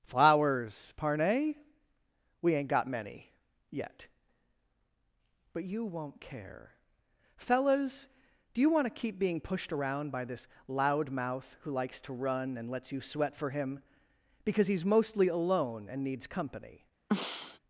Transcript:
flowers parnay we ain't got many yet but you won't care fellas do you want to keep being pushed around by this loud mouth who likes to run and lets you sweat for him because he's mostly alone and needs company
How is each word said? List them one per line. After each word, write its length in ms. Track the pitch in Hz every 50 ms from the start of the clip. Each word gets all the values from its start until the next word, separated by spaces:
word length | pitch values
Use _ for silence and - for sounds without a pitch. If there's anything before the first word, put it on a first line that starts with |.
| -
flowers 880 | - - 123 143 156 151 151 151 143 135 123 117 110 104 - - - -
parnay 580 | - 156 151 147 151 156 180 226 269 302 311 294 - - _ _ _ _ _ _ _ _ _ _ _ _ _ _ _
we 140 | - 175 160
ain't 120 | 143 143
got 200 | 127 143 131 -
many 440 | 127 131 117 104 101 - - - _ _ _ _ _ _ _ _ _
yet 380 | - 139 - - _ - - - _ _ _ _ _ _ _ _ _ _ _ _ _ _ _ _ _ _ _ _ _ _ _ _ _ _ _ _ _
but 120 | 170 180
you 200 | 180 196 226 233
won't 360 | 208 165 165 156 143 - -
care 500 | - - 139 117 95 92 - 57 55 - _ _ _ _ _ _ _ _ _ _ _ _ _
fellas 720 | - - - 240 254 277 277 269 277 277 262 - - - _ _ _ _ _ _ _ _ _ _
do 80 | 226
you 80 | 262 311
want 160 | 320 311 269
to 160 | 226 - -
keep 160 | - 226 196
being 240 | 185 196 185 170 156
pushed 320 | - - 190 185 - - 170
around 380 | 143 139 135 139 143 151 147
by 140 | 131 127 127
this 220 | 120 127 117 - - - - _
loud 420 | - 131 135 135 143 143 151 156 131
mouth 480 | 135 131 123 127 127 135 127 - - -
who 100 | - 156
likes 280 | 139 127 127 127 - -
to 120 | - - 131
run 420 | 120 135 135 131 131 131 131 127
and 140 | 120 117 117
lets 220 | 127 127 - -
you 100 | 139 135
sweat 340 | - - - 151 147 139 -
for 140 | - 151 135
him 300 | 131 147 139 131 139 139 _ _ _ _ _ _ _ _ _ _ _ _ _
because 220 | 220 - 214 202
he's 180 | 185 202 175 160
mostly 420 | 196 208 226 220 - - 202 190
alone 640 | 180 165 175 170 180 190 180 143 120 113 110 104 95
and 140 | 120 139 135
needs 240 | 135 131 120 -
company 580 | - - 190 160 131 - 104 110 110 - - _ _ _ _ _ _ 208 - - - - - - - - - _